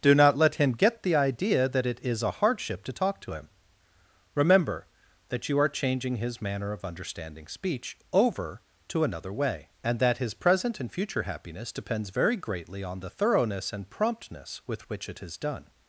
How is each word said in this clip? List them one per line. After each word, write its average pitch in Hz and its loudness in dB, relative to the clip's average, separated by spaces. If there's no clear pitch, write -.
Do 143 8
not 143 8
let 151 4
him 139 4
get 185 2
the 175 2
idea 139 2
that 127 0
it 123 -2
is 120 -2
a 104 0
hardship 202 -2
to - -6
talk 190 -4
to 90 -8
him. 76 -10
Remember 147 2
that 120 -4
you 143 2
are 147 4
changing 127 -2
his 117 -4
manner 101 -4
of 104 -8
understanding 80 -10
speech - -6
over 156 2
to 160 0
another 92 -4
way, 120 -4
and 120 0
that 123 4
his 117 -4
present 190 0
and 120 -6
future 180 -4
happiness 87 -8
depends 107 -4
very 160 2
greatly 95 -6
on 92 -6
the 90 -8
thoroughness 123 0
and 98 -8
promptness - -4
with 113 -6
which 101 -8
it - -12
is 85 -10
done. 127 -6